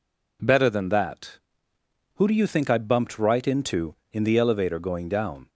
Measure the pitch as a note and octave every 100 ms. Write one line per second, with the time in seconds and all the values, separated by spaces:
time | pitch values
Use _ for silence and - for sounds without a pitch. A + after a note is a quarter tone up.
0 | _ _ _ _ A2+ C3+ C3 G#2 F#2 G#2
1 | F2 - - - _ _ _ _ _ _
2 | _ - G#3 A3 G#3 E3 C3+ A#2 A2 B2
3 | A#2+ - G#2+ B2 C3 C3+ C#3 F2 D#2+ -
4 | _ A2 G#2+ A2+ A#2 G#2 F2+ E2 F2+ F2
5 | F2 G2+ G#2 C#2 C2